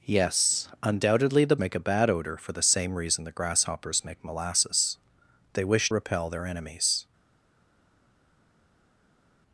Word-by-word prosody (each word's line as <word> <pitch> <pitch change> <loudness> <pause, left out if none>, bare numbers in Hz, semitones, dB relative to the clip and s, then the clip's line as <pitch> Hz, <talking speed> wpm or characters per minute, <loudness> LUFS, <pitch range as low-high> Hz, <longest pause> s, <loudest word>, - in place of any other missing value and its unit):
Yes, - - +2
undoubtedly 115 +8 +2
the 150 +1 +3
make 95 -1 -4
a - - -3
bad 110 +4 +1
odor 80 - -3
for - - -11
the - - -11
same 95 -1 +4
reason 85 -2 -1
the 80 - -13
grasshoppers 85 0 0
make - - -16
molasses. 85 +3 +1 0.6
They 95 - -2
wish 110 +3 +2
repel 85 -6 -3
their 85 +1 -8
enemies. 85 -2 -1
90 Hz, 125 wpm, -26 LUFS, 85-105 Hz, 0.6 s, same